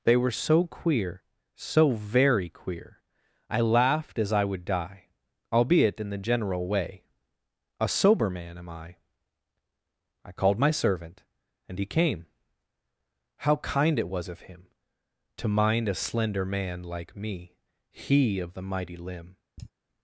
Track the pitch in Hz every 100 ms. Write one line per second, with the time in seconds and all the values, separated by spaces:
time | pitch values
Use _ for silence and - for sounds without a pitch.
0 | - 123 123 - - 160 175 - 170 139
1 | 92 - _ _ _ _ - 156 156 110
2 | 104 120 139 113 87 - - 85 - -
3 | _ _ _ _ _ 139 117 117 127 151
4 | - - 101 107 101 95 87 90 85 101
5 | _ _ _ _ _ 117 123 170 110 101
6 | 104 101 98 120 104 90 90 101 85 98
7 | _ _ _ _ _ _ _ _ 110 -
8 | 196 214 104 90 85 87 87 82 82 92
9 | _ _ _ _ _ _ _ _ _ _
10 | _ _ - - 98 101 143 156 113 90
11 | 82 - _ _ _ _ - 95 98 151
12 | 170 87 85 _ _ _ _ _ _ _
13 | _ _ _ _ 143 147 - 139 156 135
14 | 90 92 90 87 - 87 - _ _ _
15 | _ _ _ - 110 104 107 113 110 92
16 | - 117 110 98 95 98 92 90 87 85
17 | 85 101 107 92 87 _ _ _ _ -
18 | - 139 127 95 90 92 95 95 90 87
19 | 87 90 85 90 _ - - _ _ _